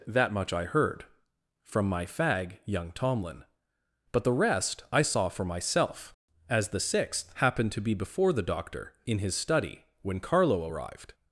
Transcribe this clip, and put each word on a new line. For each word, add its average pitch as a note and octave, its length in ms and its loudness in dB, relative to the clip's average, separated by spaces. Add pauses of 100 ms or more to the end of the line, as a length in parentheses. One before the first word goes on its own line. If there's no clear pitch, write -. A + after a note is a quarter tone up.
That A2+ 240 4
much G2 220 0
I F2 120 -2
heard C3 400 0 (560)
from G2+ 260 0
my F2 180 0
fag, G2 600 -2
young F2 260 -2
Tomlin, G2+ 540 -2 (680)
but A#2+ 140 2
the B2 80 4
rest D#3 600 0
I C#3+ 100 4
saw G2+ 280 2
for F#2+ 160 -4
myself, - 680 -2 (340)
as A2 220 2
the F#2+ 100 -2
Sixth - 580 -2
happened B2 360 2
to A2 80 -4
be A2 120 0
before F3+ 400 0
the A2 80 2
Doctor E2 520 -6 (120)
in G#2+ 140 0
his F#2+ 160 -2
study C#3 500 -2 (160)
when F#2+ 180 -2
Carlo A#2 480 2
arrived. - 480 -10 (180)